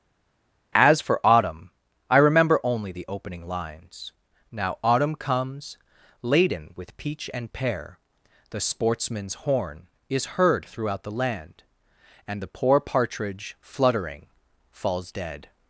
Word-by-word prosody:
As - - +8
for - - 0
"Autumn," 115 -9 +4 0.4
I 130 - +7
remember 160 +3 +6
only 115 -6 -2
the 90 0 -11
opening 95 -3 -9
lines: 85 -3 -9 0.4
"Now - - -4
autumn 145 +7 +3
comes, 130 +1 -4 0.4
laden 125 - +2
with 90 -1 -14
peach 150 0 -7
and 120 -3 -8
pear; 125 -4 -5 0.5
The - - -7
sportsman's 115 -3 -2
horn 95 - -3 0.2
is 135 -1 -1
heard 180 -2 +2
throughout 105 -4 -6
the 105 - -9
land, 115 -9 -5 0.6
And 100 -1 -6
the 95 - -8
poor 130 +8 +3
partridge, 110 -7 -3
fluttering, 110 - -1 0.5
falls 90 -1 -5
dead." 80 -6 -9
115 Hz, 120 wpm, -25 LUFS, 90-130 Hz, 0.6 s, As